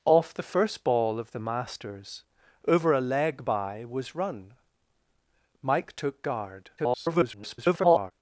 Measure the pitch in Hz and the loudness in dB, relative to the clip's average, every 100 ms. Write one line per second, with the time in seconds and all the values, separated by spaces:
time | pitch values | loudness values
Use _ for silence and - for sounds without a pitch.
0 | - 165 160 - - 175 214 - 139 120 | 6 6 4 -10 -2 0 0 0 0 2
1 | 113 110 113 117 110 120 123 - 107 98 | 2 -2 -6 -8 -6 -6 -6 -12 -12 -12
2 | 101 - _ _ _ _ - 170 160 139 | -14 -18 _ _ _ _ 2 4 4 2
3 | 127 135 156 135 123 107 98 104 120 127 | 2 0 0 -2 -2 -2 -2 -6 -8 -8
4 | 127 160 196 117 95 117 _ _ _ _ | -8 -6 -6 -6 -14 -20 _ _ _ _
5 | _ _ _ _ _ _ 135 147 175 - | _ _ _ _ _ _ 0 0 -2 -6
6 | 143 - 143 117 98 95 - - 120 123 | -6 -4 -4 -4 -6 -12 -20 -4 -2 0
7 | - 165 123 101 104 - 170 175 180 165 | 0 0 0 -2 -14 -2 0 4 4 4
8 | 95 _ | 2 _